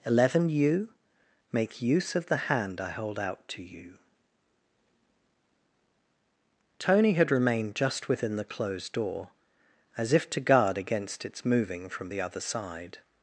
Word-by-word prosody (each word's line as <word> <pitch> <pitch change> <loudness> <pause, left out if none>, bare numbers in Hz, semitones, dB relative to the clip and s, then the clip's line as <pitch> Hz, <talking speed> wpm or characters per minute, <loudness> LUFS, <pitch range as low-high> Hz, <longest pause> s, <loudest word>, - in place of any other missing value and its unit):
Eleven 130 +9 +4
you?"" 155 +8 +2 0.6
Make 110 -2 -2
use 140 +11 +1
of 175 -1 0
the 175 - -1
hand 95 -5 -1
I 95 - -5
hold 105 0 -6
out 95 -2 -6
to - - -8
you!" 90 0 -17 2.8
Tony 210 +3 +5
had 165 -3 +4
remained 120 -6 +1
just 135 0 -1
within 120 -5 -1
the 105 0 -4
closed 95 -3 -6
door, - - -4 0.7
as 115 +2 -3
if 165 0 +4
to - - -1
guard 125 -7 +5
against 100 +1 -4
its - - -11
moving 105 -7 0
from 90 0 -9
the 100 +1 -5
other 90 - -6
side. 85 -6 -7
115 Hz, 140 wpm, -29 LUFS, 95-135 Hz, 2.8 s, Tony